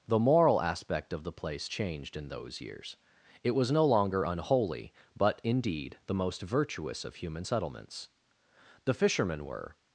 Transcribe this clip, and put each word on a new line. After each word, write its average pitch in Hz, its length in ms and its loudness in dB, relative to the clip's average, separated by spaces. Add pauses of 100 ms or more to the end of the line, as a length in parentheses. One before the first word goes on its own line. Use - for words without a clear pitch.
The 113 120 2
moral 139 420 6
aspect 85 520 -4
of 76 100 -6
the 82 80 -6
place 76 380 -8
changed 78 480 -6
in 73 140 -8
those 62 320 -10
years; - 380 -14 (440)
it 123 80 2
was 123 220 2
no 156 120 6
longer 101 380 4
unholy, 85 720 0 (240)
but, - 260 2
indeed, 110 640 -2
the 101 80 -2
most 92 280 -2
virtuous 90 640 -4
of - 120 -10
human 82 280 -8
settlements. 73 680 -6 (760)
The 131 80 2
fishermen 92 540 0
were 50 300 -10 (180)